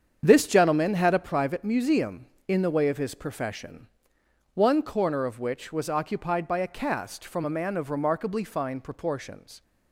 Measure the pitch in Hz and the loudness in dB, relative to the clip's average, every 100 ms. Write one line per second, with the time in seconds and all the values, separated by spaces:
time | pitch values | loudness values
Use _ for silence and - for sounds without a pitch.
0 | _ _ 151 285 - 196 170 151 170 185 | _ _ 8 8 8 6 6 4 2 2
1 | 180 180 - 147 139 175 208 240 254 285 | 2 2 0 -2 -2 -4 -2 -2 2 0
2 | 113 90 127 _ - 190 185 156 147 143 | 0 -8 -18 _ -2 0 2 2 2 0
3 | 135 - 151 - 117 - - 87 - _ | -6 -6 -10 -6 -6 -6 -14 -18 -20 _
4 | _ _ _ _ _ - 220 302 294 220 | _ _ _ _ _ 2 4 4 0 0
5 | 180 143 131 117 123 127 - 156 151 151 | 0 0 -2 -4 -4 -4 -6 -6 -2 -4
6 | 151 202 165 175 170 180 185 - 277 143 | -2 -6 -2 -2 -2 -2 -4 -4 -4 -4
7 | 95 - - 180 151 160 180 190 139 143 | -6 -14 -8 -6 -4 -4 -4 -4 -4 -2
8 | 151 165 220 208 190 160 131 131 139 - | 0 -2 -4 -6 -4 -4 -4 -6 -10 -8
9 | 170 139 - - - - _ _ _ | -6 -6 -8 -18 -20 -20 _ _ _